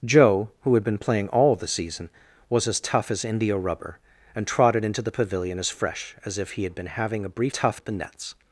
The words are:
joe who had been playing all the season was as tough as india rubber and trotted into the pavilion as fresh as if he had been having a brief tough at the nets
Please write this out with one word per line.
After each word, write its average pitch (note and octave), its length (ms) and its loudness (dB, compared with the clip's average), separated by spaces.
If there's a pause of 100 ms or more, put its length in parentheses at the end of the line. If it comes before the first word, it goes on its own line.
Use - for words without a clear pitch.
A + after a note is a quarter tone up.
joe A2+ 460 6 (120)
who C3 120 4
had A2+ 100 6
been G#2+ 140 0
playing G#2 320 0
all C3 260 4
the F2 120 -10
season E2+ 420 -6 (400)
was A#2+ 180 0
as G#2+ 140 -2
tough - 300 -2
as G2+ 120 -2
india A2 320 0
rubber E2+ 440 -6 (360)
and G#2+ 120 -4
trotted A#2 360 4
into G#2+ 180 -2
the A2 100 -4
pavilion F#2 480 -4
as F#2 100 -4
fresh - 460 -6 (100)
as G2 120 -6
if G2 160 -6
he G#2 100 -4
had F2+ 100 -6
been F2+ 260 -10
having A2 240 -4
a F#2+ 60 -8
brief A#2+ 260 -4
tough - 300 -2
at - 100 -16
the A2+ 80 -6
nets - 420 -8 (160)